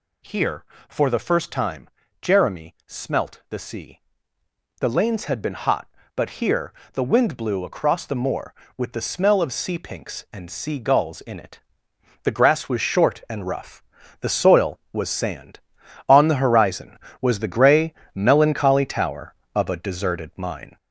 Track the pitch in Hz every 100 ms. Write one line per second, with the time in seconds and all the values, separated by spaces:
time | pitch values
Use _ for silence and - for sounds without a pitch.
0 | _ _ - 208 117 76 _ - - -
1 | 139 117 - 170 - 139 104 76 60 _
2 | _ _ - 196 127 87 82 _ _ -
3 | - 143 95 - _ 104 - 104 76 -
4 | _ _ _ _ _ _ _ _ 123 131
5 | 226 220 - 123 101 95 - 92 - _
6 | _ - 113 - 233 104 73 - - -
7 | 127 226 233 131 110 98 90 - 147 170
8 | - 127 131 90 - _ - - 120 117
9 | - - 196 202 151 - - 175 - 87
10 | - - - 104 87 - - 147 113 127
11 | 80 85 - 95 - - _ _ _ _
12 | _ _ - 113 127 156 - 120 - 185
13 | 151 - - 110 92 85 - - _ _
14 | - _ 131 - 185 156 82 78 _ 110
15 | 98 - 110 76 71 - _ _ - -
16 | - 139 156 139 131 117 101 - 62 -
17 | - - 127 104 104 110 135 156 160 _
18 | - 98 104 147 151 151 139 139 135 -
19 | 85 71 - _ _ 107 92 87 101 90
20 | 95 85 80 - 90 73 53 - _